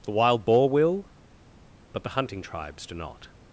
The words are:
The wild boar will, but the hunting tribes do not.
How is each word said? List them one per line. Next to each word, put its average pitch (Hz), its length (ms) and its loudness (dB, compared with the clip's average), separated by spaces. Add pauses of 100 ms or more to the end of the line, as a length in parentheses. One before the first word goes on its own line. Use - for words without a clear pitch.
The - 80 -8
wild 117 340 2
boar 123 220 6
will, 160 400 2 (840)
but - 100 -8
the - 60 -8
hunting 113 340 -6
tribes 78 460 -12
do 87 80 -14
not. - 340 -12 (240)